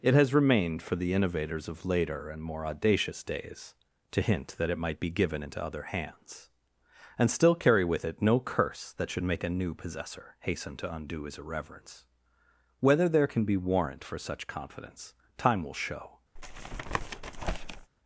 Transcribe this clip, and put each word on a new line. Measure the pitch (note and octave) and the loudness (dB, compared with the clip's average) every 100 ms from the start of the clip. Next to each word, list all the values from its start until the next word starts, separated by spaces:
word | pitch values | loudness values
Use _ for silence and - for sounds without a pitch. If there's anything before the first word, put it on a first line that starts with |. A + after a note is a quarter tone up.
It | - | 8
has | C#3 C3+ | 6 8
remained | C#3+ C#3 A#2 F2 D#2+ | 6 6 6 4 -2
for | - | -2
the | F2 F2 | 0 2
innovators | F#2+ F#2+ E2+ D#2 D#2+ D2+ | 2 2 0 -2 -4 -6
of | D#2+ | -6
later | F2+ F2+ D#2+ D2+ D2+ | 0 2 2 -2 -8
and | D#2 | -8
more | D#2+ D#2+ | -6 -4
audacious | D#2 D2+ A2 G2 - - | -4 0 4 4 2 -6
days | - D#2 - - - _ _ _ _ | -8 -8 -8 -14 -16 _ _ _ _
to | - | 0
hint | - D#2 C2+ - | 2 0 -2 -4
that | E2 | -2
it | E2 | 0
might | E2 D#2 | -4 -2
be | F2 | -2
given | F2+ F2 D#2 | 2 0 0
into | D2 F2 | -6 -6
other | E2 D2+ | -6 -8
hands, | - F#2+ D2+ - - - - _ _ _ _ - - - | -6 -6 -6 -14 -20 -20 -20 _ _ _ _ -20 -18 0
and | A#2 | 2
still | - E3 | 6 4
carry | E3+ C3+ A2 | 6 6 6
with | F2 E2 | 4 0
it | E2 - | -2 0
no | G#2 B2 | 4 4
curse | B2+ - D2+ - - | 2 0 0 -2 -16
that | - - | -8 -4
should | - | -2
make | F2+ E2+ | -2 -2
a | F2 | -2
new | F2+ F2+ | -2 -4
possessor | D#2 E2+ D2+ - - - _ | -4 -8 -8 -10 -14 -18 _
hasten | - E2+ - C2+ | -6 -6 -8 -8
to | F2+ | -8
undo | E2 D2 D#2+ | -8 -8 -8
his | D2 C#2+ | -8 -10
irreverence. | D2 D#2+ C#2+ D#2 - - _ _ _ _ _ _ _ _ | -8 -8 -8 -18 -20 -20 _ _ _ _ _ _ _ _
Whether | B2+ D3 F3+ | 4 6 6
there | D#3 C#3 | 4 4
can | A#2 | 2
be | G#2 G2 | 2 0
warrant | F#2 F#2 D2+ C2+ | 2 2 0 -6
for | - D#2+ | -10 -10
such | - D2+ - | -8 -8 -8
confidence, | - C#2+ - - - - _ _ - | -10 -10 -12 -16 -16 -20 _ _ 0
time | B2+ G#2 | 2 2
will | D2 | -2
show. | C#2+ - D2 - _ _ - - - - - - - - - - - - - - - - _ | -6 -8 -8 -12 _ _ -16 -14 -14 -10 -10 -6 -6 -6 -10 -12 -6 -4 -4 -6 -12 -18 _